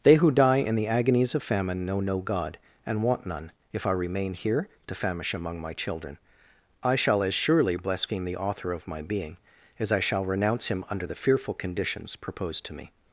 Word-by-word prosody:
They 150 - +11
who 160 0 +6
die 130 -1 +7
in 110 -5 +1
the 110 -1 0
agonies 125 +3 +3
of 150 - 0
famine 90 -4 -1
know 95 +2 -1
no 95 -1 -1
God, 90 -5 -3 0.3
and 110 -1 -1
want 120 -4 +1
none, 80 -2 -7 0.2
if - - -5
I 95 - +2
remain 95 +1 -2
here 90 - -1 0.2
to - - -7
famish 90 -2 -2
among 85 0 -6
my 80 0 -7
children, 80 -4 -6 0.7
I 125 +1 +3
shall 105 -6 +4
as 95 0 +1
surely 155 - +5
blaspheme 95 +2 -2
the 90 0 -4
Author 95 -1 -3
of 85 -2 -6
my 80 0 -7
being, 90 -1 -5 0.4
as 110 -1 -2
I 105 - +4
shall 95 +1 +1
renounce 105 +5 +1
him 95 0 -2
under 100 -3 -4
the - - -8
fearful 135 0 +2
conditions 90 -2 -4
proposed - - -6
to - - -11
me! - - -13
95 Hz, 205 wpm, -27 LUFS, 90-110 Hz, 0.7 s, They